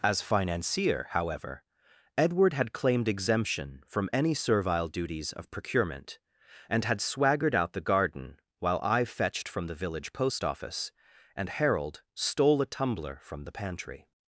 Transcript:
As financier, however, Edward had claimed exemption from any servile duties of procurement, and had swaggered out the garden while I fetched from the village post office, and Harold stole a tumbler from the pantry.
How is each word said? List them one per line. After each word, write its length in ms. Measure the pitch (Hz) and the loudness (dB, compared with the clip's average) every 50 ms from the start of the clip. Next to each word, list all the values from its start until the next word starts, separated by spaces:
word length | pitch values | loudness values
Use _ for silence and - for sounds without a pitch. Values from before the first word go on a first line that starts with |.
| - | 2
As 180 | 104 101 - | 2 0 0
financier, 840 | - - 113 101 95 90 85 85 85 - - 190 202 165 87 64 - - | 0 2 2 2 4 2 0 -2 -2 -4 -2 0 0 0 0 0 -4 -2
however, 520 | - 85 85 85 76 - - 65 65 - _ _ _ _ _ _ - _ _ _ _ | 0 0 0 0 -4 -6 -6 -10 -12 -12 _ _ _ _ _ _ -20 _ _ _ _
Edward 360 | - 151 170 170 180 190 185 139 | 2 2 2 4 4 4 4 4
had 200 | 139 127 113 - | 2 -2 -2 -2
claimed 340 | - - 131 123 123 113 | 0 2 2 4 4 2
exemption 760 | 110 104 98 92 110 110 110 110 - - - 71 69 67 71 - | 0 0 0 2 2 2 2 2 0 -2 -4 -4 -8 -10 -14 -18
from 240 | _ - 110 98 - | _ -2 -2 -2 0
any 220 | - 131 151 160 156 | 0 0 2 2 0
servile 540 | - - - 113 104 92 92 87 85 85 | 0 2 2 2 4 4 2 2 2 0
duties 440 | 78 - 90 85 80 82 78 76 - - | -2 -2 -4 -4 -4 -4 -6 -6 -8 -10
of 180 | - 78 _ | -10 -14 _
procurement, 680 | - - - - - 127 107 85 71 67 - - - _ _ _ _ _ _ - - - - - | -10 -10 -8 0 2 2 2 2 -4 -8 -12 -16 -18 _ _ _ _ _ _ -20 -20 -20 -6 -2
and 160 | - 113 107 | 0 0 2
had 160 | 107 117 107 | 0 0 -2
swaggered 540 | - - - 135 139 135 147 147 160 156 - | -2 -6 0 2 2 2 4 2 2 2 2
out 180 | 95 85 85 - | 2 0 0 -4
the 80 | 95 | -4
garden 580 | 80 - 98 95 98 82 - 69 65 65 69 _ _ _ _ _ | 0 2 4 4 4 2 -2 -6 -12 -12 -14 _ _ _ _ _
while 200 | 90 87 90 - - | 0 0 0 0 0
I 220 | 98 110 123 123 | 2 2 2 2
fetched 420 | 113 - - 110 92 - - - | -2 0 -2 -2 0 0 -4 -8
from 200 | - - 104 87 | -6 -6 -6 -4
the 80 | 82 82 | -4 -4
village 360 | 78 92 85 80 78 73 - | -4 -4 -4 -4 -4 -8 -8
post 320 | - - 131 135 - - - | -4 -2 0 0 0 0 -2
office, 480 | 78 71 - - - - - - - _ _ _ _ _ - - _ _ | -2 -2 -4 -8 -8 -8 -8 -8 -10 _ _ _ _ _ -20 -20 _ _
and 140 | - 98 92 | -6 -6 -6
Harold 540 | - - 151 143 110 80 71 78 - - _ _ _ | -2 0 2 2 2 2 0 -4 -8 -12 _ _ _
stole 480 | - - - - - 139 147 151 139 | -6 -6 -4 2 4 6 6 6 6
a 40 | 139 | 2
tumbler 540 | - - - 135 127 110 90 76 71 69 67 | -2 -2 -2 0 0 0 -2 -4 -6 -8 -10
from 240 | - - - 73 73 | -12 -12 -10 -10 -10
the 60 | - | -10
pantry. 580 | - - 104 95 90 87 - - 65 65 - _ _ _ _ | -8 -6 -6 -6 -6 -8 -10 -12 -12 -14 -16 _ _ _ _